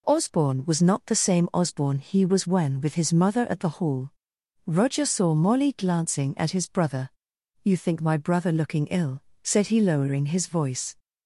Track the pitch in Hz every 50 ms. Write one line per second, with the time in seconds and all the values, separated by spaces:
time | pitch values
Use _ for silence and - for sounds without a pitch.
0 | _ - 294 330 - - - 175 151 139 131 131 135 170 156 147 175 175 202 -
1 | _ - 226 - - - 185 175 170 - - 170 175 - - - 143 139 139 139
2 | - - - 196 190 175 196 185 - 175 185 185 160 139 135 135 139 151 - 175
3 | 160 - 165 165 180 196 196 247 240 - - 185 - 165 143 - - 156 135 127
4 | 131 143 _ _ _ _ _ _ _ _ _ _ _ - 156 175 220 269 - -
5 | 294 - - - 190 165 156 156 160 196 240 269 285 285 247 - 190 185 175 170
6 | 165 - - 143 139 135 - - - 156 - 185 175 - _ 190 165 139 - 131
7 | 131 - _ _ _ _ _ _ _ _ _ _ _ 202 185 165 - 185 165 160
8 | 160 156 156 151 147 - 175 175 170 185 160 160 156 - - 151 147 - - 180
9 | 170 135 131 139 _ - - _ _ - - 214 202 - 220 226 214 185 156 143
10 | 135 139 139 139 143 143 170 185 170 - - 170 147 131 127 - - - - _
11 | _ _ _ _ _